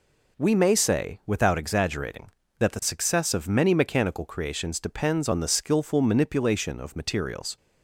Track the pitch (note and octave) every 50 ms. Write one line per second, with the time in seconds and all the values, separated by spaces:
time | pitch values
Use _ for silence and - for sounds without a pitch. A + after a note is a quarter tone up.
0 | _ _ _ _ _ _ _ - C3+ G3+ A3 F#3+ F3+ F#3 A3 G#3+ - - F#2+ C#2
1 | G1+ - G2 - _ - G#2 - A#2+ G2 F2 D#2+ D#2 - G#2+ G#2 G2 E2+ D2+ C#2+
2 | C#2 A1+ - - - - _ _ _ _ _ _ A#2 G2 - G#2 - - F2 -
3 | - - - E3+ E3 - - F#2 D#2+ F#2 G2+ B2 D#3+ F#3+ F3+ D#3+ C#3 - - C3+
4 | A2 F#2 - - D#2+ - - - D#2+ C#2+ D2 - - E2+ E2 - - - _ -
5 | - D3+ D#3+ E3 D3 - F#2+ E2+ E2 - - - - - D3+ D3+ D3 - - D3
6 | C3+ A2+ G2+ B2 D3+ - - C#3 A#2+ A#2 G#2+ G2 - - C2+ A#1+ B1+ - - D#2
7 | D2+ - - G#2+ D#2+ B1+ A1 G1+ G1+ - - _ _ _ _ _